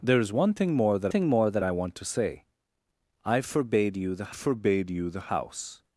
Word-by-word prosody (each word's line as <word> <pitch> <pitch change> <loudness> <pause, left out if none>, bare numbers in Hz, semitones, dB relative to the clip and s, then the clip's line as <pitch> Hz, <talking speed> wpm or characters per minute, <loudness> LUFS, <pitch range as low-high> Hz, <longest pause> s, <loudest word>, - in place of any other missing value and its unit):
There 125 +1 +5
is 105 -3 -1
one 200 - +3
thing 185 -5 +1
more 105 -7 +3
that 100 - -2
thing 195 -5 +2
more 115 -6 +4
that 105 -2 -1
I 95 - 0
want 90 0 -4
to - - -12
say: - - -3 0.8
I 120 +4 +2
forbade 110 -8 0
you 95 -1 -3
the 100 +1 -10
forbade 100 -8 0
you 90 -1 -4
the - - -10
house. - - -5
105 Hz, 210 wpm, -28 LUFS, 95-125 Hz, 0.8 s, There